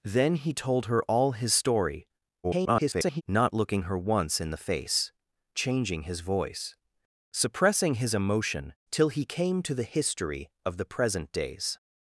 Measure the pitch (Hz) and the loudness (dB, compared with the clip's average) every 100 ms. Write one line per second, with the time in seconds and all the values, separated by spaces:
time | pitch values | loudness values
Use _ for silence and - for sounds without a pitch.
0 | 104 107 151 170 151 139 131 127 110 117 | 0 2 2 2 -2 -4 0 0 2 0
1 | - 117 135 113 117 - 135 113 85 71 | 2 2 2 0 2 2 4 2 0 -4
2 | - _ _ _ 90 87 185 117 147 - | -14 _ _ _ 0 0 2 2 2 2
3 | 185 147 - 101 120 110 104 101 87 95 | 0 0 -2 2 2 0 0 0 0 -2
4 | 95 107 78 - 80 78 - 80 - - | 2 0 2 -2 -2 -6 -2 -4 0 -2
5 | - _ _ _ _ - 131 131 107 82 | -2 _ _ _ _ -4 -2 0 -2 -4
6 | 78 85 87 98 80 - - - _ _ | -4 -6 0 0 0 -6 -12 -14 _ _
7 | _ _ _ - 120 - 190 208 175 117 | _ _ _ -2 -2 4 4 4 0 0
8 | 123 107 98 107 104 80 69 - _ - | 0 2 2 2 0 -4 -8 -16 _ 2
9 | 156 147 139 - 180 185 170 127 117 156 | 2 2 -6 -2 0 0 -2 -4 -2 -2
10 | 143 - 82 71 71 _ 92 87 95 - | -2 -2 -4 -4 -10 _ -8 -6 -6 0
11 | 120 95 76 87 67 - - - _ _ | 0 0 -4 -4 -4 -4 -8 -8 _ _